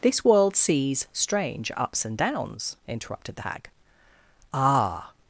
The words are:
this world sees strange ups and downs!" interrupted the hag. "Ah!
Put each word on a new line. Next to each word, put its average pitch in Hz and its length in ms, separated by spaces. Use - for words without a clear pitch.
this - 240
world 196 300
sees 135 580
strange 147 640
ups - 280
and 110 120
downs!" 123 580
interrupted - 480
the - 80
hag. - 320
"Ah! 127 580